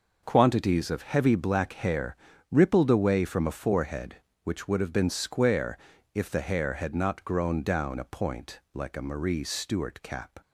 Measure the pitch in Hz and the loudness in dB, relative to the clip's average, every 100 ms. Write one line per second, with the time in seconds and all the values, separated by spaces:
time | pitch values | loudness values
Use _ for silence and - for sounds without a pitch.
0 | _ _ - 123 123 117 95 87 - 80 | _ _ 4 6 6 4 2 2 0 -6
1 | - 143 131 107 87 95 90 - 95 78 | -2 2 4 2 2 0 -2 -4 -2 -2
2 | 62 - - - _ 127 180 196 135 113 | -4 -10 -20 -20 _ 4 6 6 6 4
3 | 98 98 90 95 80 - 117 95 76 69 | 4 2 2 0 -2 -2 0 0 0 -6
4 | 62 - _ _ - 82 - 98 95 101 | -10 -16 _ _ -8 -8 -2 -2 0 2
5 | 92 - - - 123 92 60 - - - | 0 0 -6 0 2 2 -2 -8 -20 -20
6 | _ 104 92 82 71 92 73 69 80 82 | _ -8 -4 -4 -2 -2 -2 -4 -4 -2
7 | 95 - - 90 85 82 73 85 71 64 | -2 -4 -4 -2 0 0 0 -2 -2 -6
8 | - - 85 62 - - _ - 67 69 | -10 -6 -6 -6 -12 -20 _ -10 -8 -8
9 | 67 73 87 82 69 - - 101 64 - | -8 -4 -2 -2 -4 -8 -4 -4 -4 -10
10 | - 65 - - _ | -12 -10 -12 -20 _